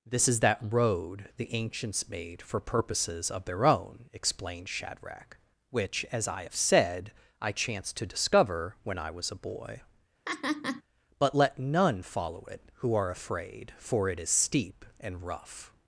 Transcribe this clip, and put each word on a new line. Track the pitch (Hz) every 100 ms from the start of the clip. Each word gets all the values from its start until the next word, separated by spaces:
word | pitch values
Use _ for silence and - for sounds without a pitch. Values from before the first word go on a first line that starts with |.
"This | - 123 -
is | 117
that | 110 110 110
road | 120 117 90 85 101 98 -
the | 117
ancients | 117 113 - 113 - -
made | 95 85 87
for | - 107
purposes | - 117 - 107 - 85 -
of | 95
their | 92 90 143
own," | 107 92 - -
explained | 107 - - 90 87 92
Shadrach, | - 92 - - - - - _ _ _
"which, | 123 95 - -
as | 120 104
I | 95
have | 87
said, | - - 180 90 90 101 - _ _
I | 107
chanced | - - 104 - -
to |
discover | 104 - - 202 123 82 85 -
when | - 90
I | 80
was | 85 -
a | -
boy. | 95 98 113 113 - _ _ _ - 339 277 302 254 262 _ _ _ _
But | 139
let | 139 139 -
none | 131 160 190 98
follow | 92 104 82 87 -
it | - - _
who | 123
are | 110 92
afraid, | 90 - 87 - 104 - -
for | - 110 95
it | 87
is | 85
steep | - - 151 92 - - -
and | 104 90
rough." | 90 82 - - - _